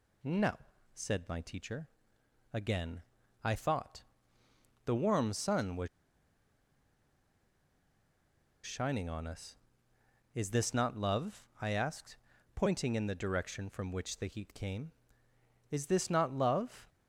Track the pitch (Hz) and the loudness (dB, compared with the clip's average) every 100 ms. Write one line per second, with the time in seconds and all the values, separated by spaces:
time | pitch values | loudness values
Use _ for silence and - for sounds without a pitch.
0 | _ _ 131 185 208 - - _ _ - | _ _ -2 2 2 0 -16 _ _ -12
1 | - 98 85 85 - 92 - 123 156 _ | -2 -2 -2 -6 -6 -10 -6 -8 -8 _
2 | _ _ _ _ _ 113 104 95 82 87 | _ _ _ _ _ -4 0 0 -2 -6
3 | - _ _ _ 110 110 - 156 - - | -12 _ _ _ -2 0 0 -2 -4 -18
4 | - _ _ _ _ _ _ _ - 120 | -20 _ _ _ _ _ _ _ -2 2
5 | 196 190 113 104 - 202 98 90 87 _ | 4 4 2 0 0 2 2 -2 -4 _
6 | _ _ _ _ _ _ _ _ _ _ | _ _ _ _ _ _ _ _ _ _
7 | _ _ _ _ _ _ _ _ _ _ | _ _ _ _ _ _ _ _ _ _
8 | _ _ _ _ _ _ - - 127 127 | _ _ _ _ _ _ -12 -2 0 0
9 | 85 80 82 82 - - _ _ _ _ | -2 -4 -4 -8 -12 -18 _ _ _ _
10 | _ _ _ 123 101 117 - 120 123 117 | _ _ _ -4 2 2 4 2 2 2
11 | 101 104 190 - - - 107 104 131 - | 2 2 0 -10 -20 -6 -2 0 0 -4
12 | - - _ - _ - 208 175 135 113 | -16 -20 _ -20 _ 0 2 4 2 2
13 | 104 92 98 92 - - 98 - 95 92 | 2 0 2 0 0 -6 -8 -4 -4 -2
14 | - - 101 110 98 - 101 95 156 _ | -4 -6 -6 -6 -12 -6 -4 -4 -6 _
15 | _ _ _ _ _ _ _ 147 143 185 | _ _ _ _ _ _ _ -6 2 2
16 | - 165 147 135 127 151 247 - - _ | 4 2 2 4 4 4 0 -10 -20 _